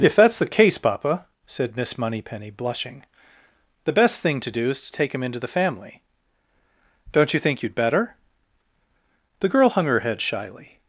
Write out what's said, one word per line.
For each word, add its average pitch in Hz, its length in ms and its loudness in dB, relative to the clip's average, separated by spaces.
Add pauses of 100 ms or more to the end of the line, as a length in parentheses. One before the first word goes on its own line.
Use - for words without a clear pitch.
"If - 140 4
that's 208 240 6
the 165 80 0
case, 208 320 4
papa," 143 460 -2 (200)
said 117 300 -6
Miss 123 200 -4
Moneypenny, 113 540 -8
blushing, 123 560 -8 (800)
"the - 80 0
best 226 260 4
thing 147 200 -2
to 120 100 -6
do 117 200 -2
is 135 120 -4
to - 100 -14
take 147 220 -2
him 131 80 -6
into 123 180 -6
the 123 80 -8
family. 175 540 -4 (1080)
Don't 151 240 2
you 151 40 0
think 143 220 -2
you'd 107 140 -8
better" 135 400 -2 (1300)
The 196 80 0
girl 269 200 6
hung 170 200 2
her 120 120 2
head 113 220 -4
shyly. 104 560 -10 (100)